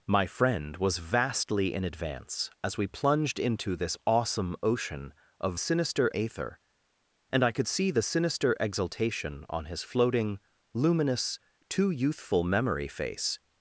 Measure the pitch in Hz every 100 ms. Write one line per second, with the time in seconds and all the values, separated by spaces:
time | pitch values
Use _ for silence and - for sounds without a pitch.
0 | - 101 92 - 127 98 73 78 95 87
1 | 82 120 131 - - 101 98 95 92 73
2 | 82 65 - - - _ 95 - 101 -
3 | 139 151 147 - 120 110 - 87 85 -
4 | - 113 117 - 90 85 110 117 - 71
5 | 69 - _ _ 95 87 - 170 165 -
6 | 127 95 110 - 62 - _ _ _ _
7 | _ _ _ 131 123 123 120 - 190 131
8 | - 165 165 - 131 - 110 98 90 -
9 | 113 - 78 71 - 82 78 85 - 120
10 | 123 120 107 101 _ _ _ 113 156 170
11 | 143 123 - - _ _ _ - 196 143
12 | 135 151 - 92 87 98 123 73 71 -
13 | 65 50 - - _ _